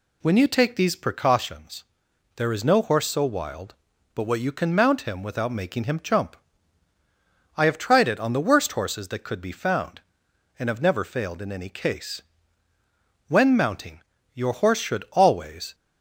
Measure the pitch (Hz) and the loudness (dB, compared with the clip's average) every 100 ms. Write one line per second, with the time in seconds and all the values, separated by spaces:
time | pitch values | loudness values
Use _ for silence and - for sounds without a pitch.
0 | _ _ 156 202 277 - 247 - 185 - | _ _ 2 4 4 4 2 2 0 0
1 | 123 - 135 123 - 76 76 - _ _ | -6 0 2 2 0 -12 -18 -20 _ _
2 | _ _ _ - 117 107 120 208 214 151 | _ _ _ -6 -4 -2 2 2 4 0
3 | - 147 143 98 76 76 98 _ _ _ | 0 -2 -2 -4 -8 -10 -16 _ _ _
4 | _ - 110 117 127 143 170 175 247 277 | _ -8 -2 -2 -2 -2 0 2 2 0
5 | - 95 101 113 117 117 90 123 110 160 | -4 -8 -6 -4 -4 -4 -6 -6 -4 -6
6 | - 220 90 _ _ _ _ _ _ _ | -2 -2 -2 _ _ _ _ _ _ _
7 | _ _ _ _ _ - 156 151 - 262 | _ _ _ _ _ 0 0 0 4 4
8 | 147 107 113 123 180 285 - - 95 - | 4 0 -2 -2 4 2 2 -4 -4 -6
9 | 92 107 - 98 92 - 185 170 80 - | -8 -10 -8 -8 -8 -6 -2 -2 -4 -14
10 | _ _ _ _ _ _ 120 113 170 190 | _ _ _ _ _ _ -4 0 0 0
11 | 185 131 95 85 98 95 92 - 160 104 | -4 -6 -6 -8 -8 -8 -10 -4 -4 -4
12 | - - _ _ _ _ _ _ _ _ | -10 -14 _ _ _ _ _ _ _ _
13 | _ _ _ 170 269 247 127 92 87 80 | _ _ _ 4 6 4 2 -4 -14 -20
14 | _ _ _ 123 123 - 214 226 - - | _ _ _ -6 -4 2 2 2 -2 -6
15 | - - 185 95 76 82 - _ _ _ | -2 4 4 4 -6 -14 -14 _ _ _